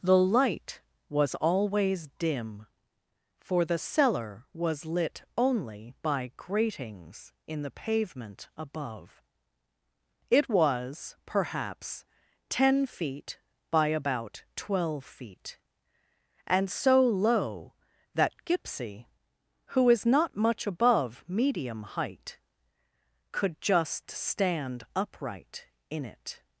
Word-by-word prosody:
The 185 +1 +7
light 205 +4 +3 0.3
was 145 -1 +2
always 190 0 +1
dim, 115 -10 -3 0.7
for 180 -1 +1
the 170 0 0
cellar 140 - +1
was 165 -3 -2
lit 165 +1 -2 0.2
only 135 - 0
by 135 -5 -1
gratings 140 - -4
in 155 -1 -5
the 145 - -4
pavement 160 - -4
above. 145 -7 -9 1.1
It 270 +2 +6
was, 145 - +1
perhaps, - - -3 0.5
ten 270 +1 +4
feet 145 - -6 0.3
by 155 -2 +4
about 140 -8 -2
twelve 165 -8 -2
feet, 110 -8 -13 0.9
and 190 +1 +2
so 260 +4 +6
low 225 -1 +1 0.4
that - - +3
Gipsy, 120 - -4 0.7
who 255 -1 +6
is 235 -3 +7
not 285 +8 +4
much 225 +2 +1
above 180 - +3
medium 180 - -1
height, 105 - -6 0.9
could 185 -6 -2
just 175 -6 +1
stand 150 - -1
upright - - -6 0.2
in - - -4
it. - - -11
170 Hz, 100 wpm, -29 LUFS, 135-215 Hz, 1.1 s, The